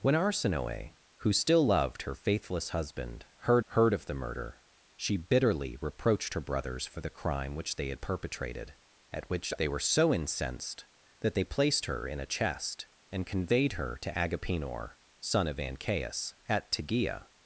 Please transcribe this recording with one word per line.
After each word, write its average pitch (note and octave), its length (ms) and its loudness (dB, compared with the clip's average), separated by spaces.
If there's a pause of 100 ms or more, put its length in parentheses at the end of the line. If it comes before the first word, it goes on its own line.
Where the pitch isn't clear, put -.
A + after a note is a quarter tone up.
When C#3 140 4
Arsinoe, D2+ 760 0 (240)
who G#2+ 140 2
still D#3 360 6
loved D#2 380 4
her C#2 120 -4
faithless G2+ 540 0
husband, C2 560 -4 (140)
heard A#2+ 280 4
heard A2+ 280 6
of G2 140 -2
the D2+ 80 -4
murder, A#1 460 -6 (360)
she - 180 -2
bitterly E2 680 2
reproached - 520 0
her E2+ 80 -2
brothers C2+ 440 -4
for - 140 -12
the D2+ 100 -6
crime C#2 460 -2
which - 220 -6
they C#2+ 100 -2
had C2+ 140 -6
perpetrated, B1 720 -6 (400)
at D#2 160 -8
which F2 280 -2
they D#2 120 0
were C#2+ 100 -2
so D#3 340 4
incensed, C#2+ 720 -4 (360)
that A2 140 0
they F#2+ 100 4
placed - 400 0
her B1+ 240 -4
in C#2+ 100 -4
a C#2 80 -6
chest, - 600 -4 (220)
and F#2 160 -4
conveyed A#2+ 480 2
her A#1+ 280 -4
to - 180 -4
Agapenor, D#2+ 760 -2 (240)
son F#2+ 260 0
of C#2+ 120 -2
Ancaeus, C2+ 760 -4 (140)
at G#2+ 240 0
Tegea. D#2 560 -2 (160)